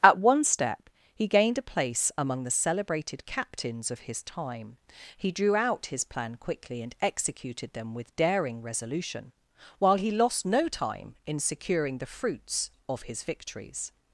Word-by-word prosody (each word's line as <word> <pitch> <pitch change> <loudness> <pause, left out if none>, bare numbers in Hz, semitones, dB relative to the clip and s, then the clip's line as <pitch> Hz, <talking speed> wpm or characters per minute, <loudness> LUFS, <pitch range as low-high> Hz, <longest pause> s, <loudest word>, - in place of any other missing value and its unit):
At 195 -1 +13
one 250 +9 +7
step - - +2 0.2
he 220 - -1
gained 215 +5 +6
a - - -4
place 125 - +1
among 130 -3 -1
the 125 - -6
celebrated 165 +2 +1
captains 115 -1 -4
of 125 - -7
his 115 - -6
time; 120 -1 -9 0.4
he 195 - -1
drew 205 +3 +3
out 225 +2 +2
his 135 -4 -1
plan 120 -2 -7
quickly 120 0 -7
and 120 +1 -11
executed 140 -10 -2
them 115 -1 -8
with 120 -1 -11
daring 165 -9 +2
resolution, 120 +4 -5 0.5
while 195 0 +7
he 205 +3 0
lost 235 -1 +3
no 270 - +4
time - - -5
in 150 0 -3
securing 150 -2 0
the 130 - -7
fruits - - -2 0.2
of - - -4
his - - -7
victories. - - -7
150 Hz, 160 wpm, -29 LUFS, 120-200 Hz, 0.5 s, At